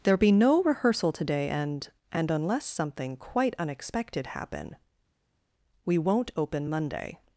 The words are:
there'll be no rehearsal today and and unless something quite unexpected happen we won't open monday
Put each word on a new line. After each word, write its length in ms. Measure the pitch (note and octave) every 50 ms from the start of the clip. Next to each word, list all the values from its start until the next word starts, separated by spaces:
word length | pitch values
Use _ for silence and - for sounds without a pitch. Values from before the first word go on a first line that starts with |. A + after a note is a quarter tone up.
| _
there'll 140 | G3 F#3+
be 140 | F#3 A3 G#3
no 320 | G3+ G3+ A3+ C4 D4+ E4+ F#4+
rehearsal 480 | D#4+ C#4 - - A#3+ A3 - - E3
today 380 | D#3 - D#3+ C#3+ D3 C#3+ C#3+ C#3+
and 380 | - D3 D3 D3 D3 C#3+ - - _ _ _ _
and 180 | - E3 D#3+ D#3
unless 340 | D#3+ D3+ D#3 F3 A3+ D4 -
something 500 | - - - D#3 D3 - - C3 C3 C3
quite 380 | C3 - - - B3 C4 C4 -
unexpected 680 | - E3+ D3+ C#3 - - - - A3+ A#3 - - C#3+ C3
happen 480 | - - - - - - D2 D2+ - - _ _ _ _ _ _ _ _ _ _ _ _ _ _ _ _ _ _ _ _ _ _
we 120 | F3+ F3
won't 340 | E3+ D#3 F#3 G3+ A#3+ B3 - -
open 340 | E3 D3+ D3 - D3 D3 D3
monday 500 | D#3 D#3 D#3 C#3+ - G#1+ - - - _ _ _ _